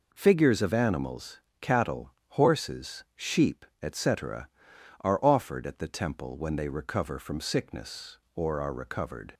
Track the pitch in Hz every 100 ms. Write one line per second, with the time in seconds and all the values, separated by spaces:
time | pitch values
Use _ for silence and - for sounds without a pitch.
0 | _ - 202 170 147 104 98 113 120 78
1 | 65 62 - - _ _ - 123 110 64
2 | - _ _ - 151 156 - 64 - -
3 | - - - - 113 - - _ 78 -
4 | 147 110 62 55 65 _ - - - -
5 | 95 98 143 135 - 65 69 - 82 -
6 | 85 - 65 67 80 76 73 71 - 101
7 | 80 67 - 76 - 143 - - 57 -
8 | - - _ - 80 76 71 64 65 -
9 | 78 58 50